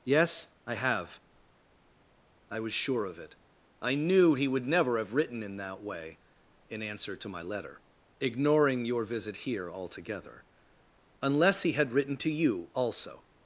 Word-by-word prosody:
"Yes; 165 +5 +4 0.2
I - - -4
have." - - -1 1.3
"I 110 - -6
was 110 -1 -4
sure 130 +2 +2
of - - -10
it. - - -16 0.5
I 125 +2 +1
knew 170 +1 +6
he 140 +1 +1
would 130 -1 -1
never 155 -7 +3
have 110 0 -4
written 120 -6 -1
in 100 -1 -10
that 95 0 -9
way, 85 -6 -10 0.5
in 110 -1 -8
answer 105 -1 -4
to - - -7
my - - -9
letter, - - -9 0.4
ignoring 135 0 +3
your 120 -1 -1
visit 110 -2 -6
here 100 -10 -5
altogether, 90 0 -10 0.8
unless 165 +8 +6
he 170 - +2
had 145 -3 +1
written 140 +1 0
to 155 - +1
you 340 - 0
also." - - -3
130 Hz, 155 wpm, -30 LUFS, 110-150 Hz, 1.3 s, knew